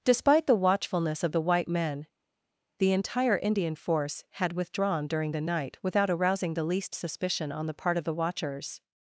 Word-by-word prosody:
Despite 285 +5 +5
the 255 - +7
watchfulness 185 -5 +1
of 170 - +1
the 165 -1 +1
white 175 0 +2
men, 160 -4 -2 0.7
the 190 -1 +4
entire 210 +4 +2
Indian 195 -6 0
force 155 -2 -2
had 180 -3 -2
withdrawn 180 -3 -1
during 155 0 -2
the 155 - -3
night 160 -4 -3
without 200 +1 +2
arousing 180 -1 +1
the 165 - -1
least 180 +5 -2
suspicion 170 -2 -3
on 155 +2 -5
the 155 - -4
part 175 +2 -1
of 170 - -1
the 160 - -2
watchers. 165 -4 -4
175 Hz, 180 wpm, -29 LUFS, 155-190 Hz, 0.7 s, the